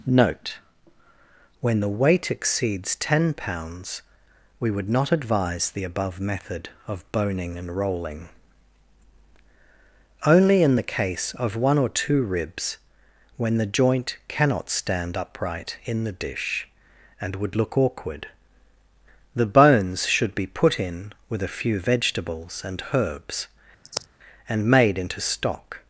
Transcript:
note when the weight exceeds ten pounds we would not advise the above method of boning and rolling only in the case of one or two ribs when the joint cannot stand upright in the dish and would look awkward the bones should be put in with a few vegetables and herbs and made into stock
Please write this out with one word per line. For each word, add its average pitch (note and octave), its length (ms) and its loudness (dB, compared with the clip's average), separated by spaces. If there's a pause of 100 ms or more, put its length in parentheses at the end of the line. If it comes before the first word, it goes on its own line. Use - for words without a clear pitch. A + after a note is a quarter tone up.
note B2 520 2 (1000)
when A#2 200 2
the G2+ 100 0
weight C#3 420 2
exceeds - 640 -2
ten D#3 380 2
pounds E2+ 680 -8 (580)
we A#2 120 0
would G2 180 -4
not C3 220 2
advise G#2 580 0
the G2 140 -6
above F#2 360 -4
method F#2+ 500 -6 (180)
of G2 240 -8
boning F#2 440 -2
and F2 220 -6
rolling F2 520 -4 (2000)
only F#3+ 380 6
in C#3 120 6
the A#2 80 4
case - 540 -4
of A2 200 -4
one C3 220 2
or B2+ 120 2
two C#3+ 320 0
ribs F2+ 560 -4 (580)
when A2+ 220 0
the A2 80 2
joint B2+ 500 2 (120)
cannot C#3 420 0
stand F2 480 -4
upright E2+ 680 -6
in A2+ 200 -2
the G#2+ 100 -4
dish - 520 -6 (540)
and F#2+ 160 -6
would G2 180 -4
look A2 220 0
awkward B2+ 520 0 (1080)
the A#2+ 100 2
bones G#2 600 6
should - 280 0
be F#2+ 120 -2
put - 340 2
in F#2 320 -6 (160)
with G2+ 140 -4
a F#2 60 -4
few A2 300 -2
vegetables F2+ 840 -2
and F#2+ 180 -8 (120)
herbs F2 540 -4 (1000)
and G#2+ 220 0
made A2+ 300 4
into F2+ 200 -6
stock - 680 -6